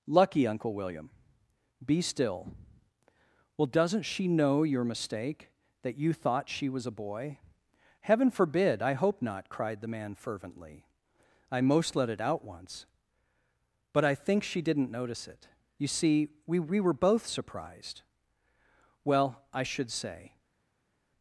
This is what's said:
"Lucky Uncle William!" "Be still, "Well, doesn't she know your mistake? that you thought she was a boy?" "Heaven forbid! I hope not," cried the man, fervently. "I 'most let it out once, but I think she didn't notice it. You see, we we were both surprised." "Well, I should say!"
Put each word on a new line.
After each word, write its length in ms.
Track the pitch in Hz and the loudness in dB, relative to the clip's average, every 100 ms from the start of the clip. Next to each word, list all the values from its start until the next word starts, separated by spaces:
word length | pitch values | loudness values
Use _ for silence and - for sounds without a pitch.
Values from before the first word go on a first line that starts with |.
| - | 4
"Lucky 400 | 160 185 156 117 | 4 4 4 0
Uncle 260 | 107 117 | 0 -4
William!" 380 | 101 95 80 78 - _ _ _ _ _ _ | -4 -6 -8 -14 -20 _ _ _ _ _ _
"Be 160 | 127 160 | 0 0
still, 560 | 170 - 120 90 95 - - - _ _ _ _ _ _ _ | 0 -2 -2 -2 -10 -16 -20 -20 _ _ _ _ _ _ _
"Well, 120 | - 143 | -2 2
doesn't 340 | 165 170 214 | 4 2 0
she 260 | 151 - 185 | -4 -2 2
know 360 | 165 143 143 | 4 4 4
your 200 | 156 131 | 2 2
mistake? 680 | 120 113 - 110 127 156 - _ _ _ | 0 -4 -6 -6 -6 -8 -16 _ _ _
that 140 | 127 123 | -8 -2
you 160 | 160 | -2
thought 360 | 156 135 127 - | 0 0 -2 -4
she 200 | - 139 | -6 -4
was 180 | 131 120 | -4 -6
a 40 | |
boy?" 460 | 110 104 104 143 139 - _ _ _ _ _ | -8 -8 -8 -10 -12 -20 _ _ _ _ _
"Heaven 300 | - 226 262 | 2 6 6
forbid! 500 | - 175 160 190 107 | 6 2 4 2 2
I 120 | 120 | 0
hope 280 | 131 190 202 | 2 0 2
not," 280 | 120 95 - | -4 -4 -10
cried 320 | - 110 107 | -6 -4 -4
the 60 | 113 | -8
man, 280 | 113 104 | -8 -8
fervently. 720 | 101 - 104 95 82 80 76 _ _ _ _ _ _ _ | -10 -8 -8 -10 -14 -18 -20 _ _ _ _ _ _ _
"I 100 | 127 | 2
'most 340 | 131 151 165 | 4 4 2
let 140 | 156 120 | 0 0
it 100 | 104 | 0
out 240 | 117 160 | -2 -2
once, 440 | 107 85 92 - - _ _ _ _ _ _ _ _ _ _ | -6 -16 -16 -18 -18 _ _ _ _ _ _ _ _ _ _
but 100 | 147 | 2
I 120 | 147 | 2
think 260 | 139 - 202 | 0 2 0
she 220 | - 185 | 0 -4
didn't 260 | 156 147 127 | 0 0 -2
notice 380 | 113 123 113 - | -4 -8 -8 -12
it. 220 | - - _ _ _ | -18 -20 _ _ _
You 100 | 143 | -4
see, 420 | - 165 151 151 _ - | 0 2 2 0 _ -2
we 120 | 175 | -2
we 200 | 151 202 | 0 2
were 140 | 185 | 2
both 340 | 147 185 226 - | 4 4 4 0
surprised." 760 | - - 92 82 85 - - _ _ _ _ _ _ _ _ _ _ | -8 -8 -12 -12 -16 -16 -18 _ _ _ _ _ _ _ _ _ _
"Well, 400 | 143 139 139 120 _ | 2 4 4 -2 _
I 80 | 131 | -6
should 300 | 127 - 120 | -4 -4 -4
say!" 440 | - 107 85 - _ _ _ _ _ _ _ _ _ | -6 -8 -12 -18 _ _ _ _ _ _ _ _ _